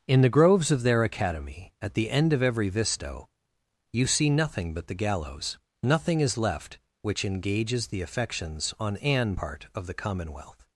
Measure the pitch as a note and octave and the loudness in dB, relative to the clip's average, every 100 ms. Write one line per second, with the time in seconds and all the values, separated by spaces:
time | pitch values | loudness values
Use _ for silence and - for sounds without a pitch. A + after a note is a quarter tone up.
0 | - C3 C3 B2+ E3+ G3 D3+ C#3 A#2+ A#2 | 4 6 6 6 6 6 4 2 4 4
1 | A2+ - F#2+ D#2 D2 D#2+ - _ G2+ - | 2 0 -2 -2 -8 -12 -16 _ -4 -2
2 | A2 C3 D#3+ C#3+ B2+ A2+ G2+ G2 G#2+ - | 0 2 4 4 2 2 0 0 -2 -2
3 | C#2+ C2 - _ _ _ _ _ _ A2+ | -6 -10 -14 _ _ _ _ _ _ -2
4 | B2+ - D3+ C#3+ D#3 - E2+ D#2+ - F#2 | 0 2 2 2 0 -4 -4 -6 -8 -4
5 | G#2 F#2+ C#2+ D2 - - _ _ A#2 D#3 | -2 -2 -4 -8 -10 -10 _ _ 0 2
6 | - D#3+ C#3 A2+ A2 D#2 - - _ _ | 2 2 0 0 -2 -2 -10 -20 _ _
7 | G#2+ F#2+ G#2 F#2+ G2 G#2 A2+ B2 G#2+ G2 | -4 -2 -2 -2 -2 -2 0 -4 -4 -6
8 | E2+ - A#2 - E2 D#2 - - G#2+ G2+ | -6 -4 -4 -6 -8 -6 -8 -4 -4 -2
9 | C#3+ C3+ A2+ F2 D#2 D2+ - - F2+ F2+ | 0 0 0 -2 -6 -8 -12 -10 -8 -6
10 | G#2+ F#2+ D#2+ C#2 - - _ | -4 -4 -6 -10 -16 -20 _